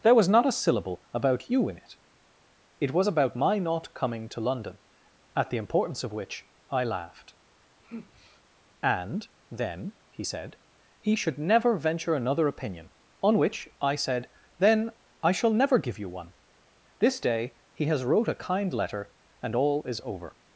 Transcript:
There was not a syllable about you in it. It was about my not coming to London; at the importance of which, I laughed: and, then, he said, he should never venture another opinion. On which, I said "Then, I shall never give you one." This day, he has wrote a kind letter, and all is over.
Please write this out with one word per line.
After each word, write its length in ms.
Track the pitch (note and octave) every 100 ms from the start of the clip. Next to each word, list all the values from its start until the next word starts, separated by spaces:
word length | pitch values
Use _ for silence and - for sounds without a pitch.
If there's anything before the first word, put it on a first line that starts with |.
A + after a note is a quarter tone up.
There 140 | A3
was 140 | B3 F3+
not 180 | G#3+ C#4
a 40 |
syllable 520 | - - A2+ F#2+ F2+ _
about 360 | A#2+ C3 B2+ -
you 200 | C4 C#3+
in 80 | E2+
it. 200 | - - _ _ _ _ _ _ _ _
It 120 | C3+
was 160 | D#3 G3
about 280 | D3+ C3
my 240 | A#2+ D3+ G#3
not 340 | E3+ E3 D#3+
coming 360 | - B2 A#2 A2+
to 120 | -
London; 380 | A2+ C3 G#2 - _ _ _ _ _
at 160 | C#3+ B2+
the 60 | A#2
importance 460 | G#2 E3+ F3+ C#3+
of 80 | A#2
which, 380 | G#2+ G2 - - _ _
I 120 | C3
laughed: 520 | B2 F#2+ E2+ - - _ _ _ _ _ _ A3+ - _ - _ _ _ _ _
and, 460 | C#3 G2+ F2+ E3+ - _ _
then, 420 | A2+ G#2+ F2 D#3 - _
he 140 | -
said, 360 | G2 F2 F#2 - _ _ _ _
he 140 | G#3+ G#3+
should 240 | - C3+
never 400 | D#3 A3+ A#3+ F#3+
venture 340 | D#3 E3 -
another 320 | D3+ B2 C#3+ D3+
opinion. 460 | - A#2+ E2+ D#2+ _ _ _
On 160 | G3+ A3
which, 280 | C#3+ - - _
I 140 | C#3 D3
said 340 | - B2 A#2+ _ _ _
"Then, 320 | G3 A3 A3 - _ _
I 80 | E3
shall 180 | F#3+ A3+
never 300 | A3 C4+ A#3
give 180 | B2+ G#2
you 120 | G2
one." 240 | F2+ F2 _ _ _ _ _ _ _
This 200 | B3 -
day, 360 | B2+ A#2 A#2+ _ _
he 120 | - D3+
has 180 | D3
wrote 240 | B2+ G3+ A#3
a 180 | A#2 -
kind 260 | F#3+ G3
letter, 440 | B2 F#2 G#2 G2+ _ _ _
and 140 | A#2+
all 280 | A#2 C#3+ D3
is 140 | C3 A2+
over. 320 | B2 F#2 E2+ - _